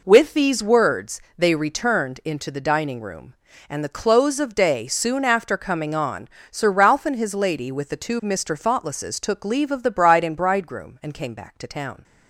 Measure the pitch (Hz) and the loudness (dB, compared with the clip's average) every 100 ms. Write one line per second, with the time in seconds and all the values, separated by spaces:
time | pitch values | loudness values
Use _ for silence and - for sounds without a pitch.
0 | - 220 311 302 277 233 208 240 190 107 | 10 8 8 0 0 0 2 4 4 0
1 | 104 - - - 175 156 151 - 240 208 | -6 -14 -16 0 2 2 -2 -2 0 0
2 | 131 131 156 165 - 139 143 151 151 120 | -2 -6 -8 -8 -8 -6 -2 0 -2 -8
3 | 107 80 64 _ _ - - 147 151 - | -12 -14 -18 _ _ -20 -12 -8 -8 -4
4 | 226 226 285 269 277 208 180 123 120 - | 4 4 4 -2 -4 2 2 2 -4 -4
5 | 233 262 262 233 - 190 - 170 151 156 | -2 0 0 0 -2 -6 -4 -4 -4 -4
6 | 143 92 107 - - - 214 190 202 277 | -4 -6 -14 -20 -16 0 0 6 6 4
7 | 320 247 220 196 196 151 123 135 143 147 | 0 -4 -4 -2 -2 -2 -6 -8 -8 -10
8 | - 233 208 190 - 151 220 247 156 - | -6 -6 -4 -4 -4 -4 -2 -2 -4 -8
9 | 90 - - 196 202 254 285 277 240 202 | -10 -8 -6 -6 -4 -2 -2 -2 -4 2
10 | 170 170 170 156 185 196 160 117 76 120 | 6 6 2 -2 -2 -2 -4 -14 -14 -14
11 | 151 143 135 110 - _ - 151 135 - | -14 -10 -10 -10 -18 _ -12 -10 -10 -12
12 | _ _ | _ _